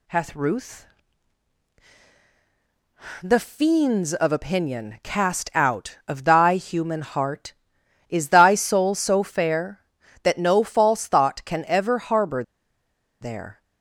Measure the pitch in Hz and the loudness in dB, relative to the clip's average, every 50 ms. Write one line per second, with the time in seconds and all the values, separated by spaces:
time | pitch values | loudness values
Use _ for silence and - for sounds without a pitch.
0 | _ _ - 170 156 - - 151 143 147 196 254 - - - - - _ _ _ | _ _ -4 -4 -4 -4 -8 -4 -2 -2 -2 -2 -6 -12 -20 -20 -20 _ _ _
1 | _ _ _ _ _ _ _ _ _ _ _ _ _ _ _ _ _ _ _ _ | _ _ _ _ _ _ _ _ _ _ _ _ _ _ _ _ _ _ _ _
2 | _ _ _ _ _ _ _ _ _ _ _ _ _ _ _ _ _ _ _ _ | _ _ _ _ _ _ _ _ _ _ _ _ _ _ _ _ _ _ _ _
3 | - - - - - 185 233 233 - - - - 294 320 330 320 302 262 233 202 | -20 -18 -18 -14 0 0 0 0 0 -6 -6 -2 0 2 2 2 2 2 2 0
4 | 175 147 165 - 165 151 151 147 - 143 190 185 170 143 127 117 110 107 110 - | -2 -2 -2 -2 0 0 0 -2 -4 -4 -4 -2 -2 -4 -6 -8 -10 -12 -16 -16
5 | - - - 208 196 185 175 - - - - 160 147 131 117 98 - - - _ | -14 -8 -4 -2 -2 -2 -2 -6 -10 -4 0 0 2 2 0 -2 -10 -16 -20 _
6 | _ - 147 135 131 165 160 165 170 175 180 190 - - - 165 160 165 160 160 | _ -10 -10 -4 2 4 4 6 6 4 2 0 -4 -6 -6 -4 -4 -4 -6 -8
7 | 147 - - 151 135 139 147 - _ - _ _ _ _ _ _ _ _ _ _ | -8 -6 -4 -4 -2 -2 -4 -8 _ -20 _ _ _ _ _ _ _ _ _ _
8 | _ _ - 175 151 - - 175 175 185 208 202 - - 214 196 185 190 202 - | _ _ -4 -4 -2 4 8 8 8 8 6 2 0 0 0 0 2 0 -2 -4
9 | - - 190 196 202 - - - 170 160 160 160 175 190 202 _ _ _ _ _ | -2 0 0 0 0 -2 -4 -2 -2 0 -2 -2 -4 -8 -14 _ _ _ _ _
10 | _ _ _ _ _ 180 170 - 175 175 185 208 226 - - 233 214 214 226 - | _ _ _ _ _ -2 0 0 0 2 4 2 2 2 2 2 4 4 2 0
11 | - - - 151 139 139 - - - - 170 156 160 - 165 190 196 220 247 233 | -2 0 2 2 2 2 -2 -6 -10 -8 -8 -8 -2 0 0 0 0 0 -4 -4
12 | - - 226 220 208 165 143 127 117 _ _ _ _ _ _ _ _ _ _ _ | -2 -2 0 0 0 -2 -4 -6 -8 _ _ _ _ _ _ _ _ _ _ _
13 | _ _ _ _ - 120 113 101 90 85 - _ _ _ _ _ | _ _ _ _ -12 -12 -10 -10 -12 -14 -18 _ _ _ _ _